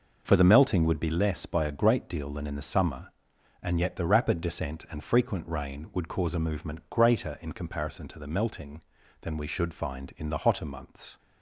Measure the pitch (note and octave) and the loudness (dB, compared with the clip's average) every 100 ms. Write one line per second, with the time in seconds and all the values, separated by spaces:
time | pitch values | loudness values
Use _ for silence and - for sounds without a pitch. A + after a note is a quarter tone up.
0 | _ _ - F#2 F2+ A2+ C3+ F#2 D#2+ D2+ | _ _ 2 6 8 8 6 4 2 2
1 | D#2+ E2+ G2+ F2 - E2+ D2+ D2 G#2 B2+ | 0 0 0 -2 -2 -2 -2 2 2 2
2 | - D#2+ C#2+ D2 D2 C#2+ - G2+ F2+ C2 | -2 -6 -4 -6 -4 -2 0 2 0 -2
3 | - _ _ _ _ _ F2+ E2+ F2 - | -14 _ _ _ _ _ -2 0 0 -2
4 | E2+ G#2+ - F2 E2+ - D2 D#2 - D2+ | 2 2 2 0 0 -2 -4 -6 -10 -10
5 | - B2 B2 F#2+ C2+ D#2+ C#2+ C#2 E2 F#2 | 2 2 2 -6 -4 -4 -4 -8 -4 -4
6 | E2 - E2+ E2 D#2+ D#2 D#2 D2+ _ - | -4 -2 0 0 -2 -2 -6 -10 _ 2
7 | A#2 A#2 D#2 C#2+ D#2+ - F2 - D2+ - | 4 4 -2 -8 -10 -8 -8 -4 -6 -6
8 | D2+ D#2 D2 F2 A2 - C#2+ D2+ _ _ | -10 -10 -4 -2 -2 -4 -12 -14 _ _
9 | _ _ E2 D#2 D2+ - E2+ - C#2+ C2+ | _ _ -6 -4 -4 -2 -4 -2 -6 -6
10 | C2+ - D2+ D2+ A#2 - D2+ C2+ C2 - | -12 -8 -6 0 0 0 -6 -10 -14 -16
11 | - - _ _ | -16 -16 _ _